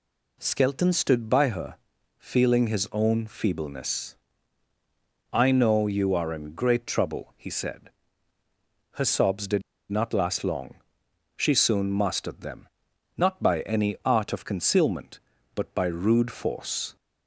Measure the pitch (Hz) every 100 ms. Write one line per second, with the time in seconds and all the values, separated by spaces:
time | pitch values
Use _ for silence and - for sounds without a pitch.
0 | _ _ _ _ - - 131 135 180 175
1 | - 123 110 127 139 95 71 - _ _
2 | _ _ - 127 123 120 117 107 - 107
3 | 110 113 110 - 107 80 76 69 - -
4 | - _ _ _ _ _ _ _ _ _
5 | _ _ _ 113 131 131 117 107 107 101
6 | 98 90 82 80 76 80 123 120 - -
7 | 90 76 - _ 95 - 85 - - _
8 | _ _ _ _ _ _ _ _ _ -
9 | 135 - 104 98 101 101 - _ - 104
10 | 113 104 90 - 95 73 67 - _ _
11 | _ _ _ - - 139 - 101 98 98
12 | 98 - 90 82 76 58 - _ _ _
13 | _ - 185 - 104 82 - 107 104 101
14 | 127 117 104 107 - 95 - 185 151 82
15 | - - _ _ _ - - - 92 85
16 | 98 117 120 - - 60 - - - _
17 | _ _